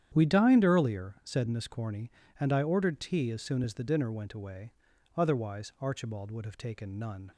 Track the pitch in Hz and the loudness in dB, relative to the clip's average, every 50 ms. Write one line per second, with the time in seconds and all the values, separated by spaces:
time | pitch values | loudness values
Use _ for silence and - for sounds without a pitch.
0 | _ _ - 160 160 147 190 196 220 247 262 247 196 175 180 180 147 120 104 92 | _ _ 4 4 4 6 6 6 8 8 8 8 8 6 6 6 4 2 0 -4
1 | 92 95 104 _ _ - - 139 120 113 117 117 - - - - 113 110 104 104 | -8 -10 -14 _ _ -4 -2 0 0 0 -2 -4 -4 -8 -8 -6 -6 -4 -4 -6
2 | 113 117 _ _ _ _ _ - 147 139 139 139 147 156 175 202 196 185 151 - | -8 -10 _ _ _ _ _ -4 -2 0 2 2 2 2 0 2 2 0 -2 -4
3 | - - 180 175 131 117 113 110 - - 139 127 127 117 104 - 123 120 156 156 | -6 -2 -2 0 0 -2 -4 -6 -6 -4 -2 -2 -2 -2 -4 -6 -2 -2 0 0
4 | 135 113 110 110 104 98 - 107 98 98 95 92 104 120 _ _ _ _ _ _ | 0 -2 -4 -6 -8 -8 -10 -10 -10 -10 -12 -12 -14 -16 _ _ _ _ _ _
5 | _ _ _ 170 170 156 143 120 110 104 101 104 107 - _ _ 139 135 135 - | _ _ _ 0 2 2 2 0 -2 -6 -8 -10 -12 -14 _ _ -6 -6 -4 -4
6 | - 113 107 101 98 101 110 113 107 110 - - - 120 107 - 110 98 95 101 | -8 -8 -8 -8 -8 -8 -8 -8 -8 -10 -10 -8 -8 -8 -8 -8 -10 -10 -8 -6
7 | 113 110 101 95 95 95 _ | -8 -8 -8 -10 -14 -16 _